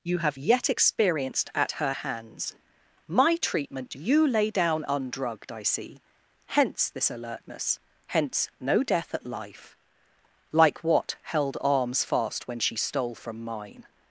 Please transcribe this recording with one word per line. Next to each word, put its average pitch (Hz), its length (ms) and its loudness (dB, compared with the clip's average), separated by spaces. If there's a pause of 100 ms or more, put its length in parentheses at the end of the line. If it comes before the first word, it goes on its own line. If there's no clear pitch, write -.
"You 175 140 0
have 160 220 -2
yet 196 320 2
experienced 160 840 2
at 147 200 0
her 139 200 -2
hands 117 640 -6 (520)
"My 320 300 4
treatment, 139 580 -4
you 262 320 4
lay 220 240 2
down 165 360 2
undrugged, 131 640 -4
I 110 120 -8
see! - 380 -4 (460)
"Hence - 440 2
this - 180 -2
alertness 117 720 -6 (300)
hence - 400 0 (120)
no 147 220 2
death 175 320 -2
at - 100 -6
life 107 520 -10 (760)
"Like 160 300 6
what 160 400 2
held 143 380 -2
arms 127 440 2
fast 117 420 0
when 120 120 -6
she 110 180 -2
stole 123 380 -2
from 113 280 -8
mine. 107 440 -8 (240)